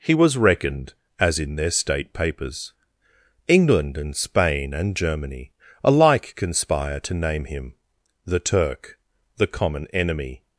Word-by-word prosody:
He 160 Hz, -, +3 dB
was 165 Hz, -3 st, +5 dB
reckoned, 70 Hz, -, +1 dB, 0.2 s
as -, -, +3 dB
in 75 Hz, -1 st, -6 dB
their 75 Hz, +2 st, -1 dB
State 85 Hz, -, -1 dB
papers -, -, -6 dB, 0.8 s
England 140 Hz, -, +5 dB
and 75 Hz, -1 st, -8 dB
Spain 70 Hz, -1 st, 0 dB
and 95 Hz, +5 st, -4 dB
Germany 75 Hz, -7 st, -5 dB, 0.3 s
alike 145 Hz, -2 st, +5 dB
conspire 70 Hz, -6 st, -2 dB
to -, -, -6 dB
name 80 Hz, -3 st, -3 dB
him," 70 Hz, -4 st, -11 dB, 0.5 s
the 90 Hz, 0 st, -1 dB
Turk, -, -, -2 dB, 0.4 s
the -, -, +1 dB
Common 75 Hz, +1 st, -4 dB
Enemy." 80 Hz, -8 st, -3 dB
75 Hz, 130 wpm, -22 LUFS, 70-100 Hz, 0.8 s, was